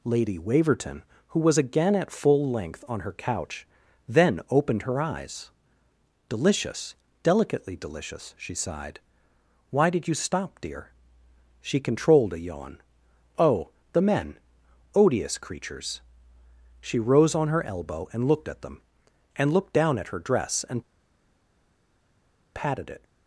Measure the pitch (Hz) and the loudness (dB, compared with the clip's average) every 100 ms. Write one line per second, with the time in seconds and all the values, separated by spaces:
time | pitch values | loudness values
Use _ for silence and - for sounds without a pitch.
0 | 120 117 107 90 90 139 160 123 - 69 | 0 0 0 -4 0 2 4 0 -2 -12
1 | _ _ _ 165 160 156 127 156 180 202 | _ _ _ 2 4 4 2 2 2 2
2 | 156 - 143 143 143 120 85 - - 113 | -2 0 4 4 2 -2 -4 -10 -8 -8
3 | 85 - - 107 71 - - _ _ _ | -8 -6 -4 -4 -6 -12 -16 _ _ _
4 | - 123 175 90 - 135 143 110 131 127 | 0 4 4 2 2 2 2 -2 -2 -4
5 | 156 73 67 - - _ _ _ _ _ | -4 -6 -10 -14 -16 _ _ _ _ _
6 | _ _ _ 110 170 202 - - - - | _ _ _ 2 2 2 -4 -8 -14 -16
7 | _ _ 165 208 202 - - 87 80 76 | _ _ 2 2 2 -4 -8 -10 -10 -10
8 | - 80 - _ - 90 - 76 73 - | -12 -14 -16 _ -10 -6 -6 -8 -12 -14
9 | _ _ _ _ _ _ _ 135 165 175 | _ _ _ _ _ _ _ 0 2 2
10 | - 151 - 185 196 _ 80 71 - _ | -2 -4 -2 -2 -4 _ -12 -10 -16 _
11 | _ _ _ _ _ _ - 139 135 113 | _ _ _ _ _ _ -4 -2 -2 0
12 | - 156 104 82 87 73 67 - _ _ | 6 6 6 -4 -10 -10 -14 -16 _ _
13 | _ _ _ - 160 101 76 _ _ 170 | _ _ _ 2 4 4 -2 _ _ 0
14 | 196 175 76 - _ _ _ _ _ - | 2 0 -4 -14 _ _ _ _ _ 4
15 | 202 117 73 - - 90 - 67 - - | 4 4 -2 -8 -10 -12 -12 -12 -10 -12
16 | - - _ - - - - - - 120 | -14 -20 _ -20 -20 -20 -20 -18 -4 -2
17 | 110 139 160 165 151 160 - 92 80 78 | 4 6 6 2 0 -2 -4 -8 -8 -8
18 | - 113 127 151 - - 67 69 _ _ | -6 -2 0 0 -2 -12 -14 -16 _ _
19 | _ _ _ - 143 180 190 151 160 120 | _ _ _ -2 0 0 0 0 2 0
20 | - 90 82 123 - - - 123 - _ | -4 -8 -2 -2 0 -6 -4 -8 -8 _
21 | _ _ _ _ _ _ _ _ _ _ | _ _ _ _ _ _ _ _ _ _
22 | _ _ _ _ _ - 143 131 67 - | _ _ _ _ _ -6 -4 -4 -8 -14
23 | _ _ | _ _